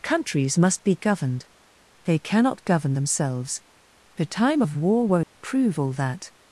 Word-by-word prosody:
Countries 155 - 0
must 185 +2 +4
be 195 -2 +3
governed. 155 -10 -2 0.6
They 165 -3 +2
cannot 225 - +1
govern 165 -8 +1
themselves. 135 -2 -1 0.5
The 165 - -2
time 255 - +2
of 150 - 0
war 215 +10 +2
won't 180 -5 0
prove 255 - 0
all 135 -2 -1
that." 130 -2 -5
170 Hz, 145 wpm, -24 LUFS, 140-215 Hz, 0.6 s, must